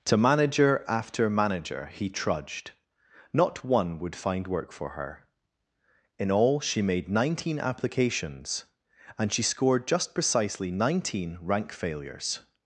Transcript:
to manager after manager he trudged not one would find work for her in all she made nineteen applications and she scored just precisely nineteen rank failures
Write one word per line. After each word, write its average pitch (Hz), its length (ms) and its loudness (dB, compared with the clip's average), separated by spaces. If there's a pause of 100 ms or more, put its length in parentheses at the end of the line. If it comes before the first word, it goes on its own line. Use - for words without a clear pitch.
to 113 120 6
manager 139 680 4
after 113 420 0
manager 95 560 0
he 95 240 -6
trudged - 640 -4 (600)
not 165 320 2
one 92 360 2
would 85 160 -6
find 92 320 -2
work 90 240 -4
for 71 180 -8
her 71 360 -8 (960)
in 101 120 -2
all 120 280 4
she 113 220 -2
made 90 260 0
nineteen 147 520 0
applications 120 1040 -2 (520)
and 107 140 0
she - 100 0
scored 127 460 2
just - 260 0
precisely 104 580 0
nineteen 98 680 -2
rank 101 300 0
failures 71 680 -6 (240)